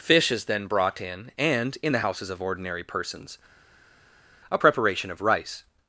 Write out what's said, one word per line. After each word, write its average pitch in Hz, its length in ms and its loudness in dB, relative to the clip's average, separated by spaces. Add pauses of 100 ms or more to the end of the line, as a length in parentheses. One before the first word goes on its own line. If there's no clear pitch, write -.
Fish 165 300 4
is 113 140 -4
then 104 200 -2
brought 95 340 2
in, 92 380 -10
and, 131 460 0
in 156 100 0
the 113 140 0
houses 98 260 -4
of 92 100 -6
ordinary 90 440 -4
persons, - 560 -10 (1120)
a - 80 0
preparation 104 560 4
of 82 100 -8
rice. 98 400 0 (260)